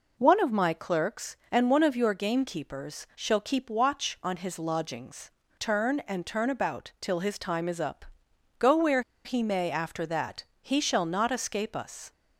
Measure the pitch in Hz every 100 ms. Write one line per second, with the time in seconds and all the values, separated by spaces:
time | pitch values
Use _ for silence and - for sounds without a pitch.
0 | _ _ 254 403 330 214 175 165 - 165
1 | 175 - - - _ 240 247 285 311 240
2 | 233 190 202 254 262 175 - 135 147 -
3 | - - - 214 - 262 254 220 269 285
4 | - - 185 180 185 170 160 160 160 120
5 | 127 - - _ _ _ - 208 233 285
6 | - 190 - 220 240 262 175 123 - _
7 | - 175 202 202 - 165 170 170 147 -
8 | - - _ _ _ _ 240 320 320 269
9 | 233 _ - 247 220 190 175 151 165 -
10 | 160 165 117 - - _ - 277 - 226
11 | 165 185 233 247 - 208 220 143 110 -
12 | - _ _